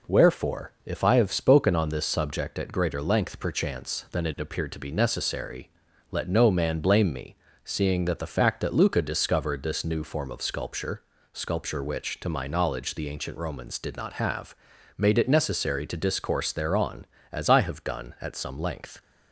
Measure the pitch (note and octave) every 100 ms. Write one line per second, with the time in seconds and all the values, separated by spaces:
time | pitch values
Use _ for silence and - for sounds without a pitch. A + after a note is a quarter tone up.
0 | - G2 E3+ - D2 - - _ - -
1 | F#2+ B2 G2+ - - C#3+ - E2+ D#2 D#2
2 | - - D2 D2+ C#2+ - - F#2+ F2 C#2+
3 | D2+ G#2+ F2+ - F2 - D2+ C2 - -
4 | - F2 E2 D2+ D2+ - D2 D2+ C#2 D#2+
5 | A2+ - - C2+ A1+ B1+ - _ _ _
6 | _ E2+ F2 G2 A#2 F2+ E2 D#2+ E2+ G#2
7 | G2 C2 G1+ - _ _ - - G2 F#2
8 | F2 E2 D#2+ - A#2 - D#2+ B2+ G3 -
9 | D#2 D2+ - E2 D2 C#2+ D#2 D#2 E2+ D#2+
10 | D2+ D#2 C#2 A#1+ - - C2 - - -
11 | _ _ _ - - E2 - D2 C#2 C#2
12 | - - F2+ D2+ C2+ E2+ E2+ C2 - -
13 | D2 D2 - - E2 D2+ - - - -
14 | A2+ - G#2+ A2 - - _ - - -
15 | G#2 G#2 A#2+ D3+ - - - C#2 D2 E2
16 | F#2+ - - D2 - - D#2 G2 D2 G#1+
17 | - _ _ D2 D#2+ C3 E2+ D#2 - A#1+
18 | A#1+ - - - - C2+ E2+ C2+ - -
19 | _ _ _